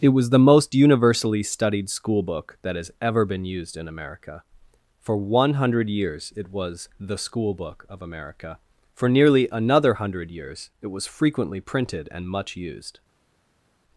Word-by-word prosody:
It 135 -3 +6
was 125 -2 +1
the 130 - +7
most 145 +2 +7
universally 120 -6 +4
studied 105 -1 -2
school 105 0 -2
book - - -9
that 90 -1 -5
has 85 +1 -9
ever 115 -1 +1
been 95 -2 -6
used 90 -3 -9
in 80 0 -11
America; 80 -3 -14 0.6
for 110 - -3
one 120 +8 +2
hundred 120 -6 0
years 100 -7 -5
it 105 -3 -11
was 90 -3 -8
the 100 0 -8
school 110 -1 -4
book 85 - -13
of 100 -1 -19
America; 80 -1 -14 0.4
for 125 - -1
nearly 135 0 +5
another 120 +5 +3
hundred 95 -6 -7
years 85 -2 -14
it - - -10
was 95 0 -7
frequently 130 -10 -2
printed 125 +5 -6
and 90 +1 -11
much 100 +1 -7
used. 90 -1 -13
105 Hz, 165 wpm, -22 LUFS, 90-125 Hz, 0.6 s, the